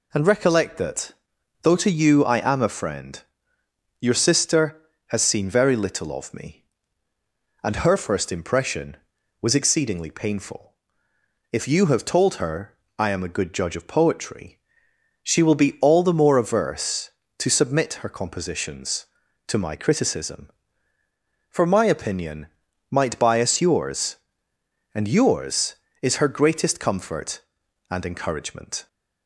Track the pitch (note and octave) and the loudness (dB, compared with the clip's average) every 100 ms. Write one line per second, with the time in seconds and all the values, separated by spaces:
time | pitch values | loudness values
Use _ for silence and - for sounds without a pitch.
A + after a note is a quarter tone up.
0 | _ D3+ D#3+ G#3 F3+ E3 A2+ - E2+ - | _ 0 2 4 4 2 0 -4 -6 -6
1 | - _ _ _ _ _ D#3+ F3 G#3+ D#3+ | -10 _ _ _ _ _ 2 4 2 2
2 | D#3 D3 A#2+ A#2+ B2 C3+ A2 - E2 C#2+ | 4 6 4 2 2 0 0 -2 -8 -8
3 | C2+ C#2 _ _ _ _ _ _ _ _ | -12 -18 _ _ _ _ _ _ _ _
4 | A#2+ A#2 - E3 - D#3+ D#3 - _ _ | 0 2 2 2 2 2 2 -4 _ _
5 | _ A2+ - A2 F#2+ B2 C3+ A#2+ G2 - | _ -2 0 0 0 2 2 2 -2 -6
6 | D#2+ C2+ - - E2 - _ _ _ _ | -8 -10 -12 -16 -16 -18 _ _ _ _
7 | _ _ _ _ _ _ G#2+ G2+ E3 F#3+ | _ _ _ _ _ _ -4 0 0 0
8 | - G2 - F2 E2 B2+ B2 D#2+ C#2+ - | 0 -4 -2 -8 -2 -2 -2 -8 -10 -16
9 | _ _ _ _ A2+ C3+ - E3 B2 F2+ | _ _ _ _ 0 0 2 0 -2 -4
10 | D#2+ - A2 G2+ - - _ _ _ _ | -8 -6 -6 -6 -8 -16 _ _ _ _
11 | _ _ _ _ _ A#2 - D#3+ F#3+ A#2 | _ _ _ _ _ -4 0 2 4 2
12 | - F3 F#3+ - E2+ D#2+ G2+ _ _ - | 2 2 2 0 -6 -6 -10 _ _ -4
13 | G#2+ G2 F2+ F2 F2+ - F2+ G2+ - D#3 | -2 -2 -4 -2 -4 -2 -4 -4 -4 2
14 | E3 - - - - _ _ _ _ _ | 2 0 -10 -14 -18 _ _ _ _ _
15 | _ _ - - D#3+ D3 C#3+ - C#3+ E3 | _ _ -2 2 4 6 4 4 4 6
16 | F3+ E3 D3 C3+ A2 A2 C#2+ - - - | 4 4 4 4 2 -2 -2 -6 -6 -6
17 | - _ _ _ C3 - C3+ D3 - - | -10 _ _ _ -2 2 2 0 -2 -8
18 | G2+ - F2+ - E2+ D#2+ - C#2 C2+ - | -12 -10 -10 -8 -8 -8 -8 -10 -8 -8
19 | - _ _ _ - A2 E2+ D2+ - D3+ | -10 _ _ _ -4 -4 -4 -2 -2 0
20 | - - - - C#2+ _ _ _ _ _ | -2 -4 -10 -12 -20 _ _ _ _ _
21 | _ _ _ _ _ - F3 G3+ A3+ D#3 | _ _ _ _ _ 0 4 4 4 0
22 | A2 F#2 E2 D2+ D2+ _ _ _ _ C#3 | -2 -6 -6 -10 -16 _ _ _ _ 0
23 | C3 - A#2 A#2 A#2+ - F3 B2 C#2 C2+ | 0 2 2 4 2 2 2 2 -2 -6
24 | - - _ _ _ _ _ _ _ A2 | -8 -10 _ _ _ _ _ _ _ -6
25 | G#2 E3+ B3+ E2 C2+ - - - _ _ | 0 4 4 2 -4 -6 -6 -10 _ _
26 | C3 - D3 - D3 D#3 E3 - - F#2+ | -4 0 -2 2 0 2 -4 -2 -2 -2
27 | - D#2 - - _ _ _ _ _ F#2 | -6 -10 -8 -14 _ _ _ _ _ -6
28 | F2+ F2 - D#2 - - - - - _ | -6 -6 -6 -6 -8 -14 -12 -12 -12 _
29 | _ _ | _ _